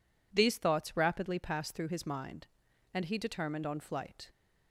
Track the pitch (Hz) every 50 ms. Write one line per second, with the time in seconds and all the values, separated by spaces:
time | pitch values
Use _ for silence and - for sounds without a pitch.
0 | _ _ _ _ _ _ - 196 220 233 - - - 170 156 156 - - - 170
1 | 160 170 175 - 185 180 180 175 - - 160 151 147 - - - 165 156 175 165
2 | - 156 143 135 131 - - 156 - _ _ _ _ _ _ _ _ _ - 185
3 | 180 156 220 208 - 226 - - 160 151 151 156 156 147 147 151 - - 156 139
4 | - - - - - - _ _ _ _ _ _ _ _